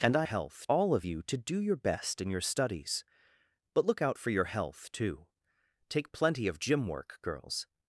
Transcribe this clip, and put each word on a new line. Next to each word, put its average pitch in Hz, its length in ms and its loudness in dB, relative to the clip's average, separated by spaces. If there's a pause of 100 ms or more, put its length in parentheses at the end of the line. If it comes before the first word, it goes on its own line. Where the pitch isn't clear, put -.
And 120 120 6
I 160 120 2
health 98 480 -4
all 170 260 4
of 90 120 0
you 82 180 -2
to - 140 -4
do 170 240 -4
your 208 160 2
best - 460 -2
in 95 80 -2
your 92 100 0
studies. 104 640 -2 (680)
But 156 100 6
look 220 160 2
out 139 160 2
for - 140 -2
your 95 140 4
health, 90 480 -4
too. 82 340 -4 (640)
Take 151 200 -2
plenty 151 360 2
of 80 120 0
gym 139 280 2
work, 73 340 -6
girls. - 460 -6 (220)